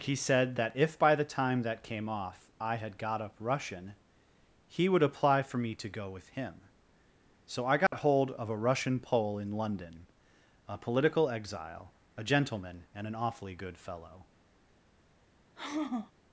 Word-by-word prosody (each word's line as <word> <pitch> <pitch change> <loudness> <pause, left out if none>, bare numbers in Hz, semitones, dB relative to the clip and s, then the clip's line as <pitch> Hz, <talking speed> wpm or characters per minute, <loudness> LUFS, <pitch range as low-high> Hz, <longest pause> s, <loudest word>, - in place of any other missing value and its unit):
He 140 0 0
said 130 -1 +3
that 115 -1 0
if 155 +3 +3
by 155 -1 +8
the 150 0 +2
time 130 -4 +1
that 115 -1 -4
came 110 -1 -6
off 95 -4 -7
I 110 +1 -1
had 110 -3 -9
got 110 0 -3
up 110 0 -10
Russian, 105 -6 -4 0.7
he 175 +2 +1
would 180 -4 +6
apply 140 -1 +5
for 135 -2 -5
me 115 -2 -3
to 115 -1 -8
go 100 -1 -8
with 95 -1 -14
him, 130 - -8 0.8
so 125 0 -4
I 135 - +6
got 190 0 +4
hold 135 -3 +4
of 115 -4 -7
a 110 - -2
Russian 130 +3 +2
Pole 110 -5 0
in 100 0 -6
London, 90 -6 -5 0.6
a 100 - -9
political 155 +6 +3
exile, 105 -4 -8 0.2
a 110 - -8
gentleman 105 -10 0
and 100 +1 -8
an 110 - -6
awfully 110 -4 -4
good 90 -1 -11
fellow. - - -14
115 Hz, 160 wpm, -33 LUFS, 105-135 Hz, 0.8 s, by